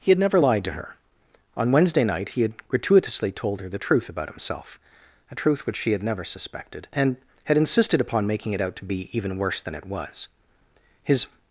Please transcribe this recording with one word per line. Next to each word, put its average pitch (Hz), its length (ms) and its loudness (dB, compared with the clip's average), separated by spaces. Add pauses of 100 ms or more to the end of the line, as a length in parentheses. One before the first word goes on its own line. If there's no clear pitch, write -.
He 190 100 4
had 185 80 8
never 196 220 4
lied 120 260 4
to 92 80 -4
her. - 240 -12 (600)
On 120 160 0
Wednesday 156 320 4
night, 95 260 -2
he 123 120 -2
had 110 260 -2
gratuitously 131 640 2
told 101 280 -4
her 92 80 -10
the 98 120 -8
truth - 280 2
about 87 220 -8
himself - 500 -10 (500)
a 127 60 -14
truth 147 300 0
which 110 100 -4
she - 160 -2
had 98 100 0
never 104 220 -4
suspected - 680 -10
and 135 240 0 (260)
had 147 140 2
insisted 151 420 4
upon 113 260 0
making 107 280 -2
it 95 80 -2
out 92 140 -4
to 101 100 -14
be 92 260 -6
even 98 240 -4
worse 95 260 -2
than 78 120 -8
it 76 100 -10
was. 95 440 -10 (760)
His 139 240 0 (240)